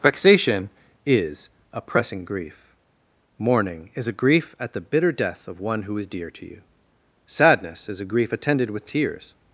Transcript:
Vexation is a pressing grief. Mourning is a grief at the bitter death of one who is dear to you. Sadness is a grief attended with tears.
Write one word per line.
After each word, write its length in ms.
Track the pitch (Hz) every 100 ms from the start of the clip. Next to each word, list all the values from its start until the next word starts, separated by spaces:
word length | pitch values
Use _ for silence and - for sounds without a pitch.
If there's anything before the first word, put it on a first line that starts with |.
Vexation 680 | 143 - 196 196 - 101 95 _ _ _
is 440 | 143 123 80 76 - _ _
a 80 | 117
pressing 460 | - - 120 98
grief. 480 | 87 98 78 - _ _ _ _ _ _ _ _
Mourning 540 | 110 123 98 82 85
is 140 | - 117
a 40 |
grief 440 | 98 127 160 - -
at 140 | 120
the 80 | -
bitter 300 | 87 151 175
death 360 | 135 98 85 -
of 120 | 85
one 240 | 101 110
who 120 | 101
is 120 | 104 95
dear 240 | 92 82
to 140 | -
you. 160 | 87 87 _ _ _ _ _ _ _
Sadness 600 | - 160 123 90 85 -
is 140 | 95
a 40 |
grief 280 | 98 117 113
attended 380 | 110 - 143 117
with 160 | 104 -
tears. 480 | 151 120 - - _ _